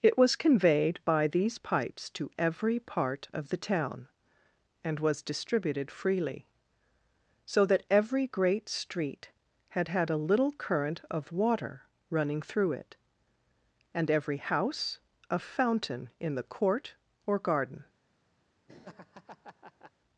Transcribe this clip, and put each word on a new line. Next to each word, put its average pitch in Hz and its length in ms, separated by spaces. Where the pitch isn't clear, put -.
It - 140
was 254 180
conveyed 170 680
by 156 220
these 190 320
pipes - 540
to - 260
every 214 420
part 139 540
of 147 160
the 175 80
town, 131 500
and 156 160
was 151 240
distributed 147 720
freely, 160 540
so 202 200
that 185 240
every 226 360
great 185 440
street - 600
had 170 200
had 170 200
a 160 80
little 220 360
current 151 560
of 160 240
water 202 480
running 151 320
through 190 320
it, - 220
and 165 160
every 147 280
house 175 640
a 175 80
fountain 220 720
in 156 160
the 123 80
court - 500
or 202 140
garden. 139 440